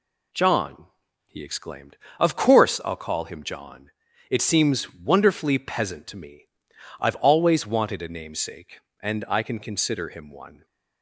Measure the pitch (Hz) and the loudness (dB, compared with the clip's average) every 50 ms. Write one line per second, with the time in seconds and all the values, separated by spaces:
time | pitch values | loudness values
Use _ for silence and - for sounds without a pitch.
0 | _ _ _ _ _ _ _ - 180 190 165 117 76 71 - - 85 _ _ _ | _ _ _ _ _ _ _ 0 2 2 2 2 0 -4 -10 -20 -20 _ _ _
1 | _ _ _ _ _ _ _ 82 76 71 - - - 87 73 67 71 71 - _ | _ _ _ _ _ _ _ -12 -10 -10 -10 -10 -10 -10 -12 -12 -16 -20 -20 _
2 | - - - - - 170 - - - 240 269 233 131 - - - - 95 95 - | -20 -20 -2 0 0 0 0 2 6 8 8 8 8 6 2 -6 -6 -6 -6 -6
3 | - - 92 82 82 - 87 78 73 - - 71 71 69 65 65 69 76 _ _ | -4 -4 -2 -2 -2 -6 -10 -10 -8 -10 -10 -10 -12 -18 -18 -20 -20 _ _ _
4 | _ _ _ _ _ _ 131 123 - - 165 160 156 147 135 120 - - _ - | _ _ _ _ _ _ -2 -2 0 2 2 4 4 4 2 0 -4 -10 _ -10
5 | 87 107 170 196 208 202 180 - - 147 139 131 - - - - 110 95 90 76 | 0 2 4 6 6 4 2 2 -2 -2 -2 -2 -2 -6 -4 -2 -2 -2 -4 -10
6 | - - - 98 80 73 71 71 _ _ _ _ _ _ _ - - - - - | -14 -16 -14 -14 -14 -16 -18 -20 _ _ _ _ _ _ _ -20 -20 -20 -10 -2
7 | - 113 - - - 135 151 160 170 170 165 151 - 104 110 113 110 107 110 82 | -2 -2 -2 2 4 4 4 6 4 2 2 2 0 -2 0 0 0 -2 -4 -8
8 | 87 82 82 82 80 78 76 - - - - 78 - _ - - _ _ _ _ | -8 -10 -10 -10 -12 -12 -8 -8 -8 -8 -10 -16 -20 _ -20 -20 _ _ _ _
9 | - 104 107 107 104 - 101 107 113 - 123 104 - - 104 - - - 113 92 | -6 -4 -4 -4 -4 -2 -2 -2 -2 -4 -8 -8 -8 -8 -6 -4 -4 -4 -4 -6
10 | 85 76 - 85 76 73 71 67 67 71 76 73 _ _ _ _ _ _ _ _ | -6 -10 -10 -14 -16 -16 -18 -18 -18 -20 -20 -20 _ _ _ _ _ _ _ _